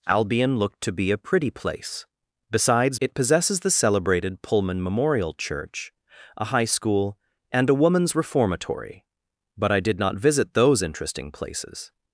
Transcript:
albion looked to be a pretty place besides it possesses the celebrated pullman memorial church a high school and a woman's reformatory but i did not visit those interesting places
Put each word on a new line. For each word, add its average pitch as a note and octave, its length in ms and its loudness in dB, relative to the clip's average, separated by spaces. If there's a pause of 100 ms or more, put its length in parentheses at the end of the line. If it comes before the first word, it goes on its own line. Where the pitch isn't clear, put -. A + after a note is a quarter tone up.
albion A2+ 500 2
looked G2+ 240 -2
to A2+ 100 -4
be F#2+ 200 0
a G#2 60 2
pretty E3 340 0
place - 540 -8 (440)
besides A#2+ 520 2
it - 140 -4
possesses D#3+ 460 2
the F#3+ 100 -2
celebrated F#2+ 720 0
pullman F#2 380 0
memorial G2+ 520 0
church - 580 -10 (460)
a G#2+ 80 -4
high A#2 200 0
school G2+ 520 -2 (340)
and B2+ 180 2
a C#3 60 4
woman's E3+ 400 2
reformatory G2 880 -2 (520)
but G2+ 140 0
i G2+ 100 2
did F#2+ 180 -2
not G2 180 -2
visit C3+ 360 2
those A#2+ 300 4
interesting D2 480 -8
places - 600 -12 (220)